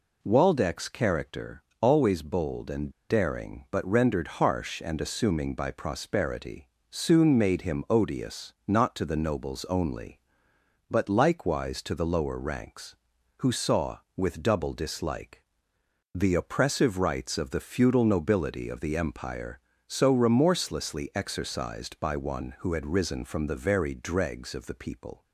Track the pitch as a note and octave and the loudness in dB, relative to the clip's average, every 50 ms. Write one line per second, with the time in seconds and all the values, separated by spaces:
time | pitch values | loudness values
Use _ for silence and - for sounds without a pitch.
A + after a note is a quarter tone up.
0 | _ _ _ _ _ G#2 G#2 C3 E3+ G3 F3 B2+ G2+ E2+ E2 - - - - - | _ _ _ _ _ 4 6 6 6 6 6 4 2 0 0 -4 -10 -12 -4 0
1 | B2+ G2+ F2 D2 C#2 _ - - A1+ A#1 A#1+ - _ _ _ _ - A#2+ D3 D#3 | 0 2 2 0 -2 _ -10 -10 -10 -10 -14 -16 _ _ _ _ 4 4 4 6
2 | C3+ G#2 F#2+ D#2+ D2 D2+ F#2 F#2 D#2+ C#2+ B1+ A#1+ A1 - C#2+ C#2+ D2+ C#2 - _ | 4 2 2 0 -4 -4 -2 -2 -2 -2 -4 -8 -8 -6 -4 -4 -4 -6 -8 _
3 | _ _ A2+ A2 F#2 D2+ B1+ A#1 A1 G#1 G#1 B1 C#2 _ - F#2+ - F#2 G2+ A#2+ | _ _ 0 2 2 0 -2 -4 -8 -12 -14 -16 -12 _ -4 -4 -2 2 2 4
4 | B2 B2 G#2 F2+ D2+ - - - D#3+ A#2+ C#2+ A#1+ - - - - - E2 E2 D2+ | 4 4 2 0 -2 -4 -2 2 2 2 2 0 -4 -8 -10 -8 -6 -4 -4 -4
5 | D#2+ - - - B2+ G#2+ E2+ D#2 C#2+ C#2 C2+ C2+ C#2 C2+ - - - D#2 C2+ - | -4 -6 -2 0 0 0 2 0 -2 -4 -4 -4 -6 -6 -8 -6 -8 -6 -6 -6
6 | - - - G#2+ E2 C2+ A#1+ A#1+ - A#1+ G#1 - _ _ _ _ _ _ - - | -6 -2 0 0 0 0 -4 -6 -8 -12 -14 -14 _ _ _ _ _ _ -10 -6
7 | - - E3+ E3 D#3+ D#3 C#3 A#2 G#2+ F#2+ F2+ D#2+ - F#2 D2+ C#2+ - - A2+ A#2 | 4 6 6 8 8 8 6 6 6 4 2 2 0 -2 -2 -2 0 2 4 4
8 | G2+ D#2+ C#2 B1 A1 A1 - - - - _ _ _ - G2 A2 B2+ - _ - | 4 2 -2 -6 -8 -8 -10 -14 -16 -16 _ _ _ 2 4 4 2 2 _ -6
9 | G2+ D2 D#2+ D#2 D#2 D#2 D2 C2+ B1+ C#2 C2 - - - F#2 F#2 F2 D2 B1 A1+ | -4 -2 0 0 0 0 -2 -4 -6 -8 -8 -8 -4 -2 0 0 0 -2 -4 -8
10 | G#1+ G1+ - _ _ _ _ _ _ _ _ _ _ _ _ _ _ _ - A2+ | -12 -14 -18 _ _ _ _ _ _ _ _ _ _ _ _ _ _ _ -2 -2
11 | - - G2 A2 C3+ E3+ E3+ - - F2+ D#2 C#2 C2+ C2+ C2+ - - - F2+ D2 | 0 2 2 4 4 4 2 0 -2 -2 -2 0 -2 -4 -6 -8 -6 -6 -4 -2
12 | E2+ E2 E2+ E2+ D2+ C2+ B1+ B1+ C2 C#2+ C#2+ B1 G#1 - _ - - - - _ | 0 0 2 0 0 -2 -4 -6 -6 -6 -6 -6 -10 -14 _ -18 -18 -18 -20 _
13 | _ _ _ _ _ _ _ _ - B2+ A2+ - - - B2 F#2+ D2 B1 A1+ - | _ _ _ _ _ _ _ _ 0 0 0 0 0 2 2 2 2 -2 -8 -12
14 | _ _ _ - F#2+ F2+ - E2 D2+ A2+ G#2+ F#2 D2+ C#2 C2 C#2 D#2+ D2+ - - | _ _ _ 0 0 0 0 0 0 2 2 2 0 -4 -4 -4 -6 -6 -4 -6
15 | F2 D#2 C2 G#1+ G#1+ _ - _ _ _ _ _ _ _ _ _ _ _ _ _ | -4 -4 -4 -6 -10 _ -20 _ _ _ _ _ _ _ _ _ _ _ _ _
16 | _ _ - F2+ G2+ F#2+ F2 E2 - _ - - C3 C#3 - - E3 B2 F#2 F#2 | _ _ -4 0 2 2 2 2 0 _ 0 0 0 0 4 2 2 2 2 2
17 | F#2 E2+ C#2+ C2 - - - - D2+ C#2+ - D#2 - - - - B2 B2+ B2 B2+ | 0 0 0 -2 -6 -6 -4 -4 -4 -4 -4 -6 -6 -6 2 4 4 6 6 6
18 | A#2 A2 G2+ F2+ D#2 G#2+ G#2+ F#2+ D2+ C2 - - A#1+ A#1 B1 B1+ - D2+ D2+ E2 | 4 4 4 2 4 2 2 2 2 -4 -6 -6 -8 -8 -6 -6 -4 -4 -2 -2
19 | E2 D2+ B1+ - - B1+ B1 A#1+ A#1+ A#1 A#1 _ _ _ _ _ _ _ - - | -2 -2 -4 -6 -10 -8 -8 -8 -8 -10 -12 _ _ _ _ _ _ _ 0 2
20 | C#3 C3+ C3+ B2 A#2+ A2+ A#2 B2 D3 F3+ F3+ - - - E2 D2 - - - D#2 | 4 4 6 6 6 6 6 6 6 4 2 0 -2 -4 -6 -6 -6 -6 -6 -6
21 | D2 - _ G2+ F#2+ - - - C#2 - - - B1+ A#1 A1 A1 A#1+ - - _ | -8 -4 _ -6 -6 -4 -6 -6 -6 -4 -4 -6 -6 -6 -8 -10 -12 -12 -8 _
22 | - D#2 D2 C#2+ C2+ C#2 C2+ B1+ C2+ B1+ C2+ _ - F#2 E2 D#2 C#2 D2 D#2+ G2 | -4 -2 -2 -2 -4 -4 -6 -6 -6 -10 -10 _ -4 -2 -2 -2 -2 0 0 0
23 | F2 - C#2+ B1+ B1 - - E2 D2+ C#2+ D2 B1+ C2 F#2 G2+ G2 E2 C#2+ C#2 B1 | 0 0 -4 -6 -6 -6 -4 -4 -2 -2 -4 -2 0 0 2 2 0 -2 -4 -8
24 | - - E2 F#2+ F2+ C#2+ A#1+ B1 B1+ - - C2 - - - _ - - - _ | -6 -2 -2 0 0 -2 -4 -10 -12 -10 -10 -10 -10 -10 -12 _ -10 -12 -10 _
25 | - - - _ _ _ | -14 -16 -16 _ _ _